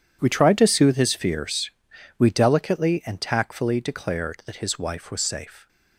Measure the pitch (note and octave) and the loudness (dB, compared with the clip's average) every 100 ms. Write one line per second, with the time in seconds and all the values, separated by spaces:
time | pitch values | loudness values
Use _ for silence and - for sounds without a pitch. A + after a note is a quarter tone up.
0 | _ _ C3 - D3+ G3+ A3 - C#3 C3 | _ _ -2 4 4 6 2 6 4 4
1 | B2+ - F#2+ D#2 C#2+ - - _ _ - | -2 0 -4 -4 -6 -8 -10 _ _ -20
2 | - _ A#2 - A#2 D3+ - - D#3+ E3+ | -20 _ 2 4 2 2 0 -2 -2 -2
3 | - G2 - A#2 - - A#2+ A#2+ A#2+ - | -6 -10 -4 -2 -4 -4 -2 -2 -4 -8
4 | - E2+ E2 D#2+ - - G2+ - E2+ E2+ | -6 -6 -6 -10 -16 -10 -8 -6 -6 -8
5 | - G2 - D#2 - - _ _ _ | -10 -8 -6 -8 -14 -20 _ _ _